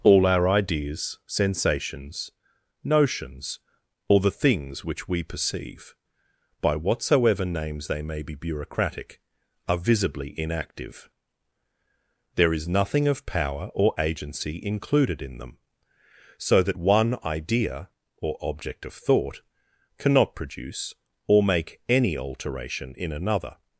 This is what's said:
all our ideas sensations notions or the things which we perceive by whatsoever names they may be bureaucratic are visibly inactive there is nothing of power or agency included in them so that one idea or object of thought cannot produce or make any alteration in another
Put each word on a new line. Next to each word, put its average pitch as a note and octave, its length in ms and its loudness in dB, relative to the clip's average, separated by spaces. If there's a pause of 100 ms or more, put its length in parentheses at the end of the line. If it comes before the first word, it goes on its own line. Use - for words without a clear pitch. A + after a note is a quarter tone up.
all G2 220 10
our F#2 240 4
ideas D#2+ 760 -2
sensations D2+ 1040 -2 (520)
notions C3+ 760 0 (500)
or G2+ 100 8
the F#2+ 180 2
things D2 460 2
which D#2+ 240 -6
we F2 140 0
perceive - 720 -8 (680)
by D2+ 160 2
whatsoever G#2 720 2
names D#2 420 -4
they D2+ 160 -4
may D#2 200 -6
be D2+ 120 -8
bureaucratic D#2 840 -6 (460)
are F2+ 100 2
visibly F2 640 0
inactive D#2 720 -8 (1300)
there E2 180 4
is D#2+ 140 -4
nothing G2+ 400 0
of - 180 -4
power D2 480 -4
or G2+ 240 2
agency D#2+ 680 -4
included G#2 560 -2
in B1+ 180 -10
them B1 200 -16 (800)
so G2 240 4
that F2+ 160 -2
one G#2+ 480 2
idea D#2+ 640 -4 (300)
or D#2 240 -4
object C#2+ 420 -8
of - 80 -12
thought D2 480 -2 (560)
cannot C#3 380 2
produce - 640 -10 (320)
or G#2 140 8
make F2+ 460 0
any A#2+ 300 2
alteration C2 800 -8
in E2+ 120 -4
another D#2+ 460 -2 (240)